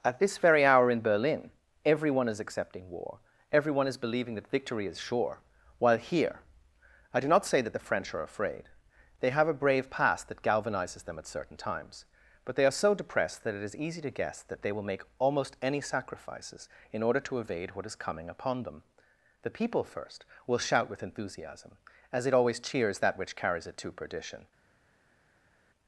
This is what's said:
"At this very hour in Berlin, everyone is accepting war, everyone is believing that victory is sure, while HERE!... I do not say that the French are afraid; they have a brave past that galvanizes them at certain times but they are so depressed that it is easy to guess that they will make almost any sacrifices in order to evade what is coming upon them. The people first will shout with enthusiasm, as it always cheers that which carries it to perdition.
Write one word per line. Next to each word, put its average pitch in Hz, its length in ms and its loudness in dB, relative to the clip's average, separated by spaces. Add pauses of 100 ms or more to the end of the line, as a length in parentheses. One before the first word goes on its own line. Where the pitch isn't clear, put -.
"At 123 180 2
this 196 180 2
very 156 280 6
hour 127 260 8
in 117 100 2
Berlin, 110 500 2 (340)
everyone 147 440 4
is 104 100 -4
accepting 98 500 -8
war, 90 300 -10 (320)
everyone 143 380 2
is 127 80 -6
believing 117 380 -4
that 101 120 -8
victory 120 400 -2
is 85 100 -8
sure, 117 440 -4 (380)
while 117 180 6
HERE!... - 440 0 (720)
I 123 60 0
do 131 80 -2
not 180 180 6
say 147 160 2
that 110 140 -4
the - 140 -8
French - 260 -2
are 85 80 -4
afraid; 76 480 -6 (520)
they 127 100 2
have 156 160 2
a 160 80 0
brave 135 340 2
past 117 400 0
that - 140 -12
galvanizes 107 600 0
them 82 120 -10
at 78 80 -14
certain - 320 -10
times - 480 -8 (400)
but 127 120 -8
they 139 100 4
are 135 120 4
so 208 160 4
depressed - 500 -2
that 110 100 -2
it 101 100 -6
is 104 100 -8
easy 165 280 -8
to 139 80 -6
guess 87 320 -6
that - 180 -10
they 104 120 -2
will 104 100 -4
make 101 200 -6 (160)
almost 139 440 0
any 139 180 -2
sacrifices - 880 -10 (240)
in 110 100 -4
order 120 200 2
to 131 180 -4
evade 95 340 -6
what 98 120 -8
is 107 100 -12
coming 82 320 -8
upon 127 360 -6
them. 76 180 -12 (600)
The 110 120 -8
people 220 300 -2
first - 400 -14 (200)
will 120 120 0
shout - 320 2
with 104 140 -8
enthusiasm, 90 720 -12 (340)
as 123 140 -2
it 131 80 4
always 120 260 4
cheers 110 380 0
that 98 180 2
which 92 180 -6
carries 87 320 -4
it 87 120 -14
to 90 140 -8
perdition. - 540 -12 (1400)